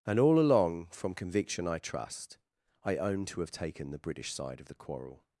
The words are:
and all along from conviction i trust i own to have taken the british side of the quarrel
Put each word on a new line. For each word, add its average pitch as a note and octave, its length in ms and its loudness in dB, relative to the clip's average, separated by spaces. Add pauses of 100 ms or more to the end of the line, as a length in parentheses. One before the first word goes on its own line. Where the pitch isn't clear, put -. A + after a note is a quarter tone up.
and G#2+ 160 2
all D#3 200 8
along F2+ 500 4
from - 240 -6
conviction F2+ 540 -2
i E2+ 100 -2
trust - 640 -10 (440)
i G2 140 0
own G2 300 0
to - 140 -6
have D#2+ 100 -4
taken D#2+ 400 -8
the D2 80 -8
british - 340 -8
side B1+ 260 -8
of - 80 -16
the - 60 -14
quarrel C2 520 -12 (160)